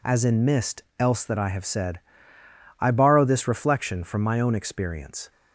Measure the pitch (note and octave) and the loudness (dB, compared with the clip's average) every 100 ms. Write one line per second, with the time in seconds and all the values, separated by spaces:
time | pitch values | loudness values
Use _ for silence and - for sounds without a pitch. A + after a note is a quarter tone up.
0 | B2+ B2 B2 A2+ B2+ C#3 - - _ - | 0 0 2 2 2 2 -2 -10 _ -2
1 | B2 A#2 - G#2+ G2 G2 - G#2+ F2+ F2 | 0 0 -2 -2 -2 -4 -6 -4 -4 -6
2 | _ _ - - - - - _ B2 A#2+ | _ _ -20 -20 -20 -20 -20 _ 0 4
3 | C#3 D3 C3+ C3 - A#2 D3 C#3 - F#2 | 6 6 4 2 0 -2 0 -2 -2 -6
4 | F2 G#2+ G#2+ A#2 A#2+ A2 - - F2+ D#2+ | -4 -2 0 0 0 -2 -4 -6 -6 -6
5 | C#2 - - _ _ | -10 -14 -16 _ _